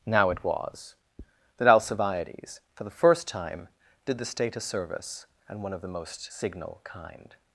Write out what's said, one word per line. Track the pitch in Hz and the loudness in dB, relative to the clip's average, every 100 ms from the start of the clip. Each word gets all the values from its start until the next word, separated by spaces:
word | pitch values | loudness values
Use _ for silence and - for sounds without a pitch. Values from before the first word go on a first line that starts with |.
Now | - 110 95 | 4 4 4
it | 90 | 2
was | 90 - - - - _ _ - - _ _ _ | -2 -4 -6 -12 -20 _ _ -20 -20 _ _ _
that | 120 | 8
Alcibiades | 113 - 107 101 90 82 - - - _ | 8 6 0 0 0 -6 -10 -16 -20 _
for | - | -14
the | 104 | -12
first | - 170 165 - | 4 6 6 0
time | 101 82 85 85 _ _ _ | -8 -6 -8 -12 _ _ _
did | - 123 | -6 -4
the | |
state | 120 - 117 | -4 -2 -2
a | 117 | -2
service, | - 104 85 - - - - _ - | -6 -6 -4 -8 -8 -14 -16 _ -14
and | 104 | -10
one | 98 | -8
of | 95 | -8
the | 92 | -8
most | 87 82 - - | -8 -10 -14 -14
signal | - 104 90 78 - | -6 -6 -6 -12 -14
kind. | - 90 82 - - - _ | -16 -16 -16 -18 -20 -20 _